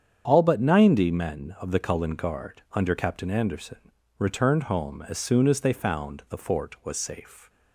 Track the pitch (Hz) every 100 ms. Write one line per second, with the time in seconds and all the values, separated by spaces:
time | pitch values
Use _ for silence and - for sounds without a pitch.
0 | _ _ - 151 170 131 131 185 214 120
1 | 87 85 82 73 71 95 92 92 - 85
2 | 82 78 85 73 69 - _ 104 90 85
3 | 90 - 92 107 110 76 - - _ _
4 | _ _ 101 - 127 156 120 92 73 71
5 | 80 - - 123 135 139 131 127 104 78
6 | 71 71 _ 87 - 85 73 - - 73
7 | - 76 - - - _ _